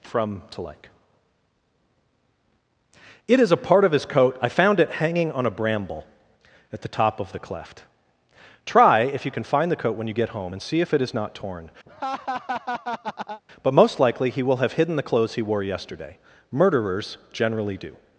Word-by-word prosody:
from 105 -5 -4
to - - -11
Like? - - -15 2.4
It 250 +4 +6
is 235 -6 +5
a 170 - +6
part 190 +2 +5
of 195 - +3
his 145 -1 +1
coat. 130 -2 +3
I 120 - +1
found 195 +7 +4
it 160 - +4
hanging 165 0 -1
on 125 -4 -3
a 115 - 0
bramble, 110 -1 -4 0.7
at - - -11
the - - -9
top 110 -1 -1
of 95 -2 -8
the 95 - -10
cleft. - - -13 0.8
Try - - +7
if 135 +1 -3
you 140 - -4
can 115 - -7
find 150 +7 0
the - - +2
coat 115 -5 -3
when 110 0 -7
you 110 - -6
get 115 -1 -1
home, 95 -5 -9
and 95 +1 -11
see 160 - -2
if 170 -2 -1
it 150 - +3
is 125 - -4
not 105 -3 -5
torn. 85 -5 -12 1.9
But 130 - 0
most 205 +9 +6
likely 125 +2 +2
he 130 +2 -4
will 130 0 +1
have 120 -3 -1
hidden 165 +1 0
the 135 - -2
clothes 115 -1 0
he 120 - -2
wore 105 -2 -2
yesterday. 95 -2 -9 0.3
Murderers - - +1 0.2
generally 110 -4 -2
do." - - -15
120 Hz, 185 wpm, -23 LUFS, 110-155 Hz, 2.4 s, Try